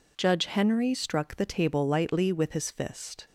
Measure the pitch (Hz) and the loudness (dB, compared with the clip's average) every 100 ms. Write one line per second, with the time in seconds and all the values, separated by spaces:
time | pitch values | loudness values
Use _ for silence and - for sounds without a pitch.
0 | _ - 185 180 - 196 208 226 247 254 | _ 0 2 2 0 2 2 2 0 -2
1 | - 156 151 - 196 - 160 147 143 151 | -2 -2 -2 -4 -4 0 2 2 2 2
2 | 170 160 185 165 156 160 - - - - | 2 2 2 2 0 -2 -6 -6 -8 -8
3 | - - - | -14 -14 -18